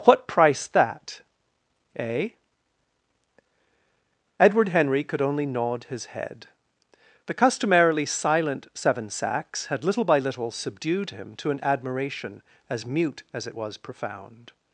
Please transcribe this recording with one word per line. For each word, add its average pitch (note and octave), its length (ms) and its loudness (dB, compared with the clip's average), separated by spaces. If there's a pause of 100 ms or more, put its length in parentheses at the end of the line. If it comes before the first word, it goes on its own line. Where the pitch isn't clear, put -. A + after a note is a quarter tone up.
What A#3 220 8
price - 400 4
that, - 560 0 (720)
eh?" B2 340 -4 (2000)
Edward G#3 300 6
Henry D3 340 2
could C#3+ 180 -6
only C#3+ 240 -2
nod A#2+ 440 -4
his A#2+ 160 -10
head. - 420 -12 (800)
The - 80 -8
customarily F3 720 4
silent D3+ 680 -2
Seven B2 360 0
Sachs A2+ 560 -6
had B2+ 180 -6
little G3+ 220 -2
by D#3+ 120 4
little B2+ 340 -4
subdued D#3+ 580 -6
him G#2+ 260 -14
to - 140 -4
an C#3 120 -2
admiration C3 800 -4 (260)
as A2+ 160 -6
mute C#3+ 380 -2 (100)
as A#2+ 140 -8
it - 100 -12
was G#2+ 220 -8
profound. A2 760 -14 (220)